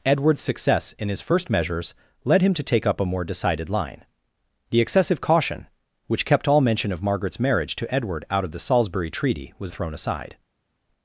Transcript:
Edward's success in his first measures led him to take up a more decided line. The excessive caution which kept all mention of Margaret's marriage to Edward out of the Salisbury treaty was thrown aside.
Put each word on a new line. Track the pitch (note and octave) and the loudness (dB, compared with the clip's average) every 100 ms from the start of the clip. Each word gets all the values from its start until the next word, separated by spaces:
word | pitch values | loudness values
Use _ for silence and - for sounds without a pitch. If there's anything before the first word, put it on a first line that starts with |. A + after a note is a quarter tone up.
Edward's | C3 C#3+ D3 D3 | 2 2 4 2
success | - - C#3 F#2+ - - | 0 0 2 2 0 -4
in | G#2 | -4
his | G2 | -4
first | - F3 - | 0 0 2
measures | G2 E2+ E2+ - - _ _ | 0 0 -4 -6 -8 _ _
led | B2 F3+ | 2 4
him | F#3+ | 4
to | E3+ | 0
take | - A#2 A2 | 0 0 2
up | - | 0
a | |
more | F#2 F2+ | -2 -2
decided | F2+ F#2 G2+ D#2+ D#2+ | -2 -2 0 -2 -2
line. | G#2 D2 G1+ _ _ _ _ _ _ _ | -4 -4 -10 _ _ _ _ _ _ _
The | A#2 | 2
excessive | A#2 G3 F3 E3 | 4 4 4 0
caution | - E3 - - - _ _ _ _ | 2 2 2 -6 -12 _ _ _ _
which | A#2 | -2
kept | - C#3+ - | 2 2 4
all | D3 | 4
mention | B2+ A2 G#2 | 4 2 -2
of | E2+ | -2
Margaret's | G2+ G2+ F#2 - | -2 -2 -4 -2
marriage | C3 G#2 D2+ - | 0 0 -2 -6
to | A#2 | -4
Edward | C3+ A2 D#2+ - | -4 -4 -8 -2
out | G2 | -4
of | F#2 | -2
the | E2+ | -4
Salisbury | - B2 G#2 F#2 E2 | 0 2 2 -2 -4
treaty | - C#3 D#2+ C2+ _ | -2 -2 -2 -8 _
was | F#2+ | -12
thrown | - E2+ | -6 -6
aside. | D#2 - D#2 - - _ _ _ _ _ _ | -4 -4 -4 -10 -18 _ _ _ _ _ _